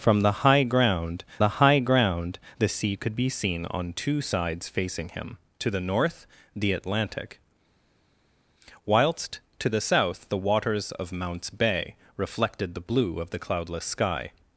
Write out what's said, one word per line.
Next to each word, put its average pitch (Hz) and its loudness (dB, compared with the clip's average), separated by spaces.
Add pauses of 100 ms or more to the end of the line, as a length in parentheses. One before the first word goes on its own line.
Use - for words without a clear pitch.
From 104 6
the 101 2
high 139 6
ground 101 0 (120)
the 104 2
high 143 8
ground 101 2 (180)
the 110 4
sea 98 -2
could 107 -4
be 123 0
seen 85 -4
on 87 -4
two 147 -2
sides 85 -2
facing 92 -4
him - -12 (220)
to 113 -2
the 98 -2
north 101 -2 (300)
the 101 0
Atlantic, - -4 (1500)
whilst 123 2 (200)
to 131 -2
the 110 0
south 110 0
the 107 0
waters 104 0
of 90 -8
Mount's 90 -6
Bay 104 -2 (220)
reflected 98 -2
the 95 -6
blue 95 0
of 82 -8
the 92 -6
cloudless 85 -4
sky. 85 -2 (240)